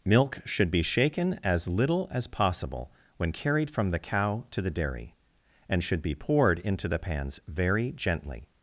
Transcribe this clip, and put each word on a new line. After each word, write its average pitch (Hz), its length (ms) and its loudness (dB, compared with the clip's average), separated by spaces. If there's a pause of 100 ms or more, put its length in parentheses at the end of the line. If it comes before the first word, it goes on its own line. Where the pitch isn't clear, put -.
Milk 120 420 4
should 92 260 0
be 87 100 4
shaken 151 600 0
as 87 240 0
little 139 440 0
as 123 140 -4
possible 65 680 -2 (260)
when 85 140 0
carried 147 400 0
from 101 200 0
the 85 100 0
cow 104 520 -2
to 101 100 -2
the 92 100 0
dairy, 67 420 -4 (540)
and 90 160 2
should 82 180 0
be 76 140 -2
poured 139 440 4
into 98 280 -2
the 85 120 0
pans 71 460 -4
very 92 460 0
gently. 67 580 -4 (140)